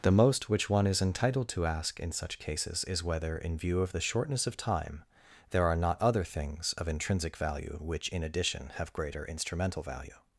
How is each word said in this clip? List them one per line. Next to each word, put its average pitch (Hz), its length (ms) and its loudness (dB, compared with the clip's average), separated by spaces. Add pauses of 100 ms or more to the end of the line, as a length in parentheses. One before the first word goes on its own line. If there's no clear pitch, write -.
The 98 80 8
most 117 380 6
which 104 180 2
one 101 200 4
is 95 120 2
entitled 120 500 2
to 85 180 0
ask 80 320 -2
in 85 120 -4
such - 280 -6
cases - 460 -4
is 87 180 -4
whether 80 340 -2
in 82 180 -4
view 87 260 2
of 92 100 0
the 85 100 -2
shortness 131 460 0
of 120 100 -4
time, 76 460 -4 (480)
there 90 160 4
are 82 80 4
not 85 260 2
other 110 220 4
things 76 560 -6
of 82 80 -4
intrinsic 82 500 -2
value 73 460 -4
which 78 260 -4
in 90 160 -4
addition 80 520 -4
have - 180 -6
greater 76 320 -4
instrumental 87 560 -4
value. - 380 -10 (180)